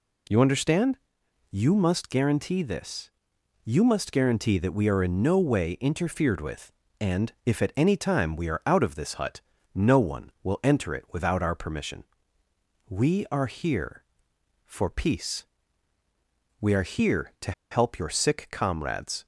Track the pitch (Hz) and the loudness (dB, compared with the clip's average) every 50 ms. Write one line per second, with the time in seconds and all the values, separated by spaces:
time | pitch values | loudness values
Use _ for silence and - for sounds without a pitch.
0 | _ _ _ _ _ - 101 113 131 131 139 131 - - 160 180 240 269 254 _ | _ _ _ _ _ 2 4 4 6 4 2 0 2 2 2 2 2 0 -2 _
1 | _ _ _ _ _ _ _ _ _ _ - 98 107 143 202 214 180 165 175 - | _ _ _ _ _ _ _ _ _ _ -4 0 2 2 4 4 2 2 0 0
2 | - _ - 127 135 143 147 147 - - 180 190 170 113 90 - - - - - | -4 _ -2 0 2 2 0 0 -2 -4 -4 -4 -4 -4 -6 -8 -8 -12 -14 -14
3 | - _ _ _ _ _ _ _ _ _ _ _ _ 113 113 165 233 254 226 196 | -14 _ _ _ _ _ _ _ _ _ _ _ _ 0 2 4 4 4 2 0
4 | - - - 139 131 127 117 110 - 117 101 87 82 92 80 101 104 104 101 95 | -2 -2 0 2 4 4 2 2 2 2 2 2 0 -2 0 2 2 2 4 2
5 | 92 90 87 92 110 147 180 190 190 143 117 98 85 82 87 _ - 139 156 - | 2 2 2 2 2 2 2 2 2 2 2 0 0 -2 -4 _ -2 -2 -2 -2
6 | 175 160 - - 160 127 98 76 76 69 58 - - - _ _ _ _ _ _ | -4 -6 -2 0 0 0 0 -2 -4 -8 -8 -10 -16 -20 _ _ _ _ _ _
7 | 107 98 90 92 110 117 - _ _ 120 110 - 101 95 - - 156 196 202 - | -2 0 0 0 -2 -2 -4 _ _ -2 0 0 0 -2 2 2 2 2 2 2
8 | - 190 190 139 87 78 80 76 85 82 80 - _ - 170 190 131 80 69 76 | 0 0 0 0 0 -2 -2 -4 -4 -4 -4 -4 _ 0 2 2 2 0 -2 -8
9 | 73 - - - 69 65 _ - _ _ _ _ _ _ _ 92 98 117 135 135 | -8 -8 -6 -6 -8 -8 _ -12 _ _ _ _ _ _ _ 2 4 6 6 6
10 | 110 78 69 60 - - _ _ _ 92 98 - - 135 147 - - - 71 64 | 4 2 -4 -8 -12 -16 _ _ _ -4 -4 0 2 2 2 2 0 -6 -8 -8
11 | - _ - 87 90 87 92 90 85 82 85 - - 85 78 73 - - - - | -8 _ -8 -2 0 0 0 0 0 -2 -4 -4 -6 -8 -8 -8 -8 -10 -12 -14
12 | - _ _ _ _ _ _ _ _ _ _ _ _ _ _ _ _ _ 95 92 | -18 _ _ _ _ _ _ _ _ _ _ _ _ _ _ _ _ _ -2 0
13 | 120 156 180 202 208 - 143 143 135 127 - - - 170 139 95 69 58 - - | 2 2 2 0 -2 -4 -2 -2 -2 -4 -6 -6 -2 -2 -2 -2 -4 -6 -10 -18
14 | _ _ _ _ _ _ _ _ _ _ _ _ _ _ - - 104 85 - - | _ _ _ _ _ _ _ _ _ _ _ _ _ _ -4 -4 -4 -2 -2 -2
15 | - 175 110 - - - - - - _ _ _ _ _ _ _ _ _ _ _ | 0 0 -2 -2 -4 -8 -8 -10 -12 _ _ _ _ _ _ _ _ _ _ _
16 | _ _ _ _ _ _ _ _ _ _ _ _ 107 104 101 98 92 - - - | _ _ _ _ _ _ _ _ _ _ _ _ 0 2 2 2 0 -2 -2 0
17 | 233 202 120 80 - - _ _ - - 92 _ _ _ - - 117 120 - - | 2 2 2 0 -2 -6 _ _ -8 -8 -8 _ _ _ 0 0 0 0 -2 -8
18 | 85 76 - - - 147 151 - - _ - - 113 95 87 80 73 65 52 50 | -8 -6 -4 0 0 0 0 -2 -8 _ -6 -2 -2 -2 -2 -2 -4 -4 -6 -6
19 | - - - - - | -8 -10 -12 -10 -10